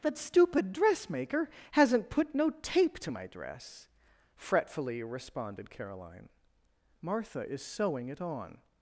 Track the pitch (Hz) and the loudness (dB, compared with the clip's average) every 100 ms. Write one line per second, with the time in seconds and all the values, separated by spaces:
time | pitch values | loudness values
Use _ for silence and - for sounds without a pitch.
0 | 302 - - 349 349 359 190 202 427 359 | -2 -2 4 6 6 4 0 2 4 4
1 | - 135 - 302 330 - - 294 277 240 | -2 -4 0 -2 -2 -8 -2 4 6 6
2 | - - 311 269 311 - - 359 359 - | 2 0 0 2 0 0 0 4 4 2
3 | - 104 92 87 65 101 - - - _ | -8 -8 -10 -10 -10 -10 -16 -20 -20 _
4 | _ _ _ _ - 180 - - 131 120 | _ _ _ _ 2 2 2 -6 -4 -4
5 | 113 123 - 135 107 101 104 - 101 95 | -6 -8 -8 -8 -8 -10 -14 -10 -10 -10
6 | 87 90 - _ _ _ _ _ _ _ | -12 -16 -20 _ _ _ _ _ _ _
7 | 160 220 214 135 107 135 - - 202 135 | -6 -6 -6 -8 -6 -8 -10 -4 -2 -2
8 | 123 147 180 139 95 - _ _ | -8 -8 -8 -8 -10 -16 _ _